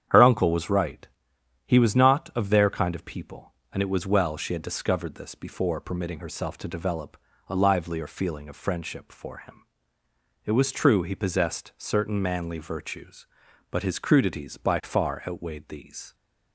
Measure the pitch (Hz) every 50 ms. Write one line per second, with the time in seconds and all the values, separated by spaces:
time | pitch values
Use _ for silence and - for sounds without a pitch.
0 | _ _ - 104 120 127 120 - 95 85 82 85 - - 101 98 90 87 - -
1 | - _ _ _ _ _ _ _ _ _ _ _ _ - 123 123 120 110 101 127
2 | 131 131 135 - - - _ 123 101 98 104 104 104 101 - - 92 87 85 85
3 | _ - - - 85 - - 76 - - _ _ _ _ - 98 98 95 98 92
4 | 87 95 101 98 90 78 78 78 - - 90 82 80 90 - - - - 95 87
5 | 87 80 - - - - - _ - 90 - - 95 90 82 76 _ - 90 90
6 | 87 82 87 80 85 80 - - 85 80 - - - 87 90 82 80 92 85 80
7 | 76 - - _ _ _ _ _ _ - 95 95 101 98 98 90 80 85 82 80
8 | 78 - - - 98 87 78 71 73 76 73 - - - 90 85 82 - - 67
9 | - _ - _ - 65 64 - - - - - _ _ _ _ _ _ _ _
10 | _ _ _ _ _ _ _ _ _ - 110 120 135 - - - - 147 113 95
11 | 87 85 95 - 107 92 87 95 87 82 - - - - _ _ - - - 104
12 | 85 - 107 101 98 90 90 87 85 82 85 80 76 - 82 76 - - - -
13 | - - - - - _ _ _ _ _ _ _ _ _ - 92 95 98 85 -
14 | - - 147 143 110 95 80 76 71 69 - - _ 98 87 85 - - - 107
15 | 85 73 69 69 - - 87 - 85 82 78 76 76 - 76 71 - - - -
16 | - - _ _ _ _ _ _ _ _